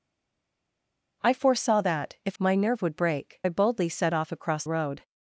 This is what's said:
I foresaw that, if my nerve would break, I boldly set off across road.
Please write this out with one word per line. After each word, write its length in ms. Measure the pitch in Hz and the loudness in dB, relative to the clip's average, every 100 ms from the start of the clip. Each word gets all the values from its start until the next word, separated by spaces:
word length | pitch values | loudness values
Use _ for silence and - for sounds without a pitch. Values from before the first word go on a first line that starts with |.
| _ _ _ _ _ _ _ _ _ _ _ _ | _ _ _ _ _ _ _ _ _ _ _ _
I 120 | 226 | -2
foresaw 480 | 262 269 254 - 214 | 2 2 2 2 2
that, 340 | 180 156 - - | 2 -2 -6 -8
if 140 | - - | -8 -2
my 160 | 185 | 0
nerve 280 | 190 208 240 | 2 0 0
would 160 | 175 156 | -4 0
break, 420 | 170 147 - - | -2 -2 -6 -6
I 80 | 185 | -4
boldly 400 | 170 208 240 170 | 2 0 2 -4
set 240 | - 165 | 0 0
off 180 | 165 156 | 0 -4
across 320 | 160 - 156 | -6 -4 -4
road. 380 | 156 165 151 139 _ _ | -2 -2 -2 -6 _ _